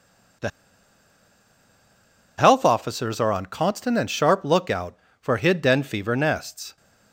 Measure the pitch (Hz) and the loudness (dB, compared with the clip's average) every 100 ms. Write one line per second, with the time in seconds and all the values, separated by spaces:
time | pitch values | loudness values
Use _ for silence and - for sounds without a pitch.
0 | _ _ _ _ 117 _ _ _ _ _ | _ _ _ _ -10 _ _ _ _ _
1 | _ _ _ _ _ _ _ _ _ _ | _ _ _ _ _ _ _ _ _ _
2 | _ _ _ - 165 262 160 113 - - | _ _ _ 4 4 6 4 2 -2 -6
3 | 113 107 110 98 95 - 170 208 247 233 | -6 -2 -2 -2 -6 -4 -4 -2 -4 -4
4 | 113 - 151 190 143 180 185 95 90 _ | -4 0 2 2 2 0 0 -6 -6 _
5 | _ _ - 117 165 185 139 135 139 107 | _ _ -4 0 0 2 2 2 0 -6
6 | 101 120 156 110 - - - _ _ _ | -2 -2 0 -2 -8 -16 -18 _ _ _
7 | _ | _